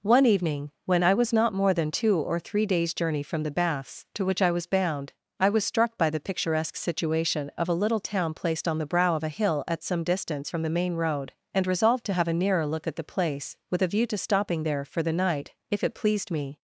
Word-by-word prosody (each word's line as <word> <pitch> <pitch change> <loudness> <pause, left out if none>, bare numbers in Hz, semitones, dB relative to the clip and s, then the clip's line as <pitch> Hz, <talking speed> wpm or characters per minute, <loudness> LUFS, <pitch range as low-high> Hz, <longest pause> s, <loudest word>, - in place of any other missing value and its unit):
One 245 +6 +7
evening, 160 - +2
when 180 -1 +3
I 180 +2 +6
was 240 +3 +2
not 225 -1 +3
more 195 -1 +3
than 160 -3 0
two 215 +1 +2
or 165 +2 -1
three 205 +5 -1
days' 170 -4 +1
journey 160 -4 -1
from 155 +2 -4
the 155 - -3
baths 145 -5 -2
to 195 - -1
which 190 +1 0
I 180 - +6
was 175 -1 -1
bound, 170 -7 -1 0.3
I 195 +2 +5
was 220 -1 +2
struck 230 +2 +1
by 165 -7 +3
the 155 +4 -4
picturesque 160 -4 -1
situation 160 -3 -1
of 170 +1 -1
a 170 - +2
little 215 +5 +1
town 185 -5 -2
placed 165 +1 -2
on 160 -1 0
the 155 - -2
brow 175 +1 +3
of 155 - -4
a 155 - -4
hill 165 -10 0
at 165 -1 -3
some 170 -3 -2
distance 160 -5 -2
from 165 -2 -3
the 160 +1 -1
main 175 0 0
road, 155 -4 -2 0.2
and 190 -1 +2
resolved 225 +7 +3
to 200 - -1
have 175 -2 +1
a 165 - 0
nearer 180 -2 +2
look 160 +2 -3
at 155 - -5
the 165 - -5
place, 155 -5 -3
with 180 +1 0
a 185 - +3
view 210 +6 +2
to 215 -3 -3
stopping 195 -4 0
there 145 -3 -1
for 160 +3 -3
the 165 - 0
night, 170 -4 -1 0.2
if 205 - -1
it - - 0
pleased 215 -1 0
me. 145 -4 -4
170 Hz, 245 wpm, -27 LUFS, 155-195 Hz, 0.3 s, One